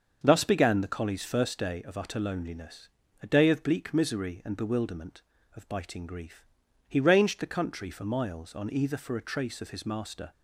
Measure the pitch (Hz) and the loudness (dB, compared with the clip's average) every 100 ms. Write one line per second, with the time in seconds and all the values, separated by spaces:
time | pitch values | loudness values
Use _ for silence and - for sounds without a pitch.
0 | _ _ 131 160 - 180 127 101 98 - | _ _ 6 6 4 4 6 4 0 -2
1 | 107 98 - 123 123 - 95 87 - 98 | -2 -2 -2 0 0 -2 -4 -4 -8 -8
2 | - 117 101 92 85 82 80 - - _ | -6 -4 -2 -2 -6 -8 -12 -16 -20 _
3 | _ _ 107 143 156 156 - 165 - 151 | _ _ 4 6 6 4 0 -2 0 0
4 | 151 107 92 87 - 98 107 120 113 85 | 2 -2 -4 -8 -8 -6 -2 0 -2 -6
5 | 87 - _ _ _ - - 101 87 90 | -12 -16 _ _ _ -20 -8 -8 -6 -10
6 | 87 90 80 - _ _ _ _ _ 139 | -8 -10 -12 -16 _ _ _ _ _ 4
7 | 143 190 208 - - - 170 - 95 - | 6 6 6 0 -6 -4 -4 -6 -12 -6
8 | 101 123 113 82 82 90 104 135 139 143 | -4 -2 -2 -6 -10 -8 -4 0 0 -2
9 | - 117 - - 123 - - 101 107 107 | -4 -6 -4 -4 -4 -6 -10 -8 -6 -6
10 | 104 - 101 _ | -8 -12 -14 _